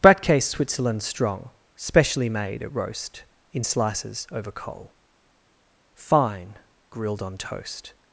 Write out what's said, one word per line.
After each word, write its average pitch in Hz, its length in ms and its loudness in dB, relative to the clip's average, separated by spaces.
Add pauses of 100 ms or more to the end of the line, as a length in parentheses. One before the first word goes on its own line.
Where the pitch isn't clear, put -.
Bratkäse 185 400 8
Switzerland 120 640 -2
Strong; 104 480 -4 (240)
specially - 520 2
made 107 360 -4
at - 100 -10
roast - 520 -8 (260)
in 123 120 -2
slices 110 720 -4
over 107 180 -8
coal. - 460 -14 (1000)
Fine, 104 600 0 (340)
grilled 104 320 -4
on 95 160 -8
toast. - 580 -12 (180)